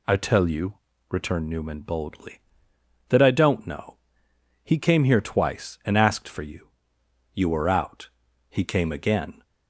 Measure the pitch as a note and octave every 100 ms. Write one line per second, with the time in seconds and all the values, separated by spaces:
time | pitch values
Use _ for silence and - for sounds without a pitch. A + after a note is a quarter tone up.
0 | - G2+ - G#2+ F2 D#2 F#2 - _ _
1 | _ E2+ - F2 D#2 E2 D#2 D2+ D2 E2
2 | D#2 - - - _ _ _ _ _ _
3 | _ B2+ C3+ B2+ D3+ A2+ - D#2 - _
4 | _ _ _ _ _ _ - D#3+ - E3
5 | C3+ A#2 - - D#2 C#2+ - - - G#2
6 | G#2+ - - - D2+ D#2 _ _ _ _
7 | _ _ _ - F2+ D#2+ E2 F#2 E2 -
8 | - _ _ _ _ - - G2 E2 D2
9 | G#2 G#2 D2+ - _ _